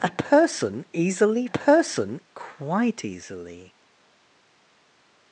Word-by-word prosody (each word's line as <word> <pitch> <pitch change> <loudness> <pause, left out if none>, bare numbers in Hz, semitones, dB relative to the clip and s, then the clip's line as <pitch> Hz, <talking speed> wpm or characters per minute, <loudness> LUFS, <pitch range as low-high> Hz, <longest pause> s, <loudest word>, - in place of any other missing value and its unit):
"A - - +1
person 310 +3 +1
easily 210 +7 +1
person?" 310 +5 +1
"Quite 195 - -4
easily." 90 -2 -14
190 Hz, 70 wpm, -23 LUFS, -, -, A